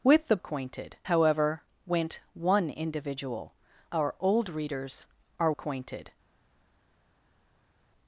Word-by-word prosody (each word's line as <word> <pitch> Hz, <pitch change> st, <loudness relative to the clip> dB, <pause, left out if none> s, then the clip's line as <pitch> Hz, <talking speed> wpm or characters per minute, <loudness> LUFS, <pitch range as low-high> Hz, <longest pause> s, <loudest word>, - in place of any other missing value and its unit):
With 305 Hz, +4 st, +8 dB
the 220 Hz, -, +6 dB
acquainted, 140 Hz, -7 st, -7 dB
however, 155 Hz, -2 st, +4 dB, 0.2 s
went 170 Hz, -2 st, 0 dB
one 180 Hz, -1 st, +3 dB
individual 140 Hz, -6 st, -4 dB, 0.4 s
our 150 Hz, -3 st, +1 dB
old 200 Hz, +2 st, +3 dB
readers 145 Hz, -4 st, -5 dB, 0.3 s
are 165 Hz, -2 st, +4 dB
acquainted. 140 Hz, -4 st, -5 dB
155 Hz, 90 wpm, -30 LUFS, 145-175 Hz, 0.4 s, With